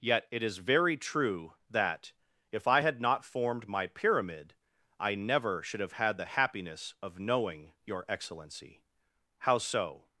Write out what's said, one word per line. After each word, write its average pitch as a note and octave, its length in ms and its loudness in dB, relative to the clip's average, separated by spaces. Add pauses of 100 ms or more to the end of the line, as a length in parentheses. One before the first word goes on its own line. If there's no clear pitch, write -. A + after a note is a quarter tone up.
Yet, A#2 300 4
it A#2+ 120 -2
is G#2 140 -2
very D3 400 4
true F#2+ 560 -2 (160)
that, G2 420 0 (400)
if G#2+ 140 -4
I C3 140 6
had D3 220 2
not A#2+ 240 2
formed A#2+ 440 -2
my G2 200 -2
pyramid, F#2 680 -2 (440)
I G2+ 160 0
never G#2 480 0
should - 180 -8
have F#2+ 140 -4
had G#2+ 240 0
the F#2 100 -6
happiness F#2 760 -2
of F2+ 160 -10
knowing F#2+ 540 -2 (120)
your F#2+ 240 -6
excellency." - 760 -10 (540)
"How B2 200 4
so?" F2+ 480 -2 (140)